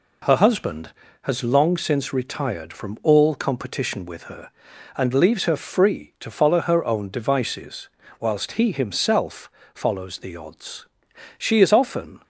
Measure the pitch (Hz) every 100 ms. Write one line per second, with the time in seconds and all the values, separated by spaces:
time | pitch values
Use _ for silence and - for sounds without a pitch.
0 | _ _ - 127 220 233 107 78 80 _
1 | - _ - 120 120 139 160 180 - 143
2 | 131 135 127 - 135 87 80 - 104 107
3 | 160 151 151 147 - 123 127 - 127 -
4 | 87 82 - - - _ - - - -
5 | 127 131 185 226 - 151 - - 214 180
6 | - _ - - 151 170 151 170 - 110
7 | 101 117 113 135 120 - 78 - - _
8 | - - 110 104 - - 233 147 110 -
9 | - 214 85 - - _ - - 123 98
10 | 95 - 95 85 80 - - - - _
11 | _ - - - - 220 190 226 254 -
12 | 80 -